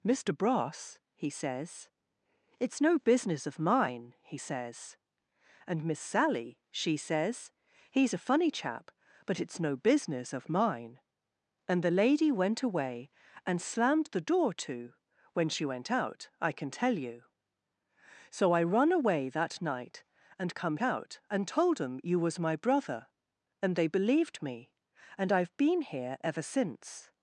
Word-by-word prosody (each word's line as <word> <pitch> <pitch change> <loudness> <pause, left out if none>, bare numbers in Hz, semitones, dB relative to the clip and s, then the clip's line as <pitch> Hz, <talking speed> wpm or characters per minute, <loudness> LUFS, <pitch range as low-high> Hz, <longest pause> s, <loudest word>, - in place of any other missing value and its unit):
Mister 235 -5 +1
Brass, 235 +7 -1
he 155 - -5
says, 145 +1 -7 0.7
"It's 250 +3 -3
no 325 +3 +6
business 230 - +2
of 150 0 -7
mine," 125 -7 +2
he 145 - -11
says; 120 -3 -8 0.7
and 165 -4 -3
Miss 155 -2 -2
Sally, 120 +1 0
she 160 -2 0
says, 160 - -2 0.4
"He's 265 -6 +4
a 180 - -5
funny 300 +6 +4
chap, - - -7 0.3
but - - -2
it's - - -7
no 150 -4 0
business 155 - +2
of 130 -2 -8
mine;" 155 - 0 0.7
and 180 -1 +2
the 175 -1 +2
lady 285 - +5
went 210 +1 +1
away, 135 - -2 0.4
and 180 -2 0
slammed 275 - +2
the - - -2
door 315 - +3
to, 120 -6 -8 0.4
when 165 -2 +1
she 155 - -1
went 125 -3 -5
out, - - -2
I - - 0
can 140 - -7
tell 245 - +1
you. 120 -4 -9 1.1
So 180 -3 +3
I 170 0 +5
run 245 - +5
away 195 - +2
that 160 +5 -2
night, 135 -8 -6 0.3
and 180 -2 -4
come 165 -3 -2
out, 255 -2 -2
and 200 -1 -1
told 330 +1 +3
'em 130 -1 -5
you 175 0 +2
was 170 +1 0
my 160 -2 0
brother, 275 - 0 0.5
and 185 -2 0
they 165 -1 +4
believed 245 - +2
me, 125 -3 -9 0.4
and 195 +1 0
I've 180 -2 +2
been 320 +3 +3
here 130 - -7
ever 160 0 -2
since. 260 - -4
175 Hz, 155 wpm, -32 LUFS, -, 1.1 s, no